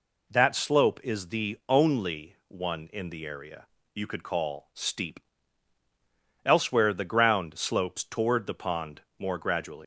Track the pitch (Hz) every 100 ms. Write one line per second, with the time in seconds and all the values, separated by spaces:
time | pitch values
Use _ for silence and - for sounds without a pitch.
0 | _ _ _ 123 135 - - 147 120 -
1 | - 107 90 113 104 107 - 135 160 135
2 | 90 78 78 _ _ 95 90 80 78 104
3 | 90 82 76 73 73 78 - _ _ 104
4 | 104 104 - 90 76 71 _ - - -
5 | 85 - _ _ _ _ _ _ _ _
6 | _ _ _ _ - 160 - 120 107 95
7 | 92 113 113 104 85 73 - 110 92 -
8 | - - 113 120 104 92 95 85 80 76
9 | _ _ 95 87 95 85 80 76